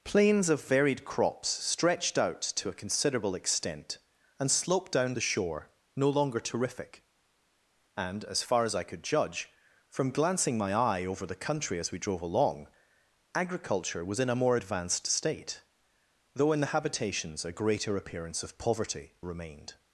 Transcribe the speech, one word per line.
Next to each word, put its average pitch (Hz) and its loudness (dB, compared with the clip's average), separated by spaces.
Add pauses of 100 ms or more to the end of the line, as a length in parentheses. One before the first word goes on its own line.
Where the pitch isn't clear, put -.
Plains 208 6
of 147 4
varied 135 4
crops - 0
stretched - 0
out 101 2
to - -4
a 90 -8
considerable 104 0
extent, - -4 (400)
and 135 0
sloped - 2
down 127 2
the 123 -2
shore, 82 -2 (240)
no 139 4
longer 139 2
terrific. - -6 (920)
And, 98 -6
as 98 -4
far 117 4
as 104 -2
I 90 0
could 85 -10
judge, 120 0 (400)
from 131 0
glancing 151 2
my 98 0
eye 107 2
over 95 -4
the 90 -8
country 143 -2
as 85 -4
we 92 -8
drove 90 -2
along, 85 0 (680)
agriculture 156 -2
was 101 -2
in 127 2
a 120 2
more 123 4
advanced 92 -2
state, - -4 (720)
though 147 4
in 151 2
the 139 0
habitations 107 -2
a 85 -6
greater 107 0
appearance 85 -6
of - -12
poverty 104 -2
remained. 82 -10 (180)